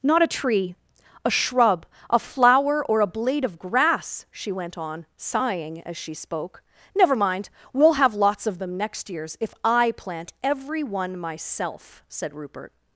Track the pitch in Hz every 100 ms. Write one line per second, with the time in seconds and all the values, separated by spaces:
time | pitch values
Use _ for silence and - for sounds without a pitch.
0 | 269 330 330 - 262 208 185 - _ _
1 | _ - 247 - - 254 233 175 - _
2 | - 226 - - 247 262 285 294 - 220
3 | 208 220 240 294 240 170 185 233 311 262
4 | - - - - 220 190 170 180 160 160
5 | 165 _ - 226 240 185 156 160 - 165
6 | - 156 - 160 170 - _ _ _ 392
7 | 330 247 196 185 202 _ - 262 311 277
8 | 262 208 202 208 220 175 185 180 214 -
9 | - 165 160 - 226 - 226 240 240 226
10 | - 165 170 _ 269 277 269 311 277 196
11 | 185 185 165 160 - - 175 - - -
12 | _ - 160 151 143 131 - _ _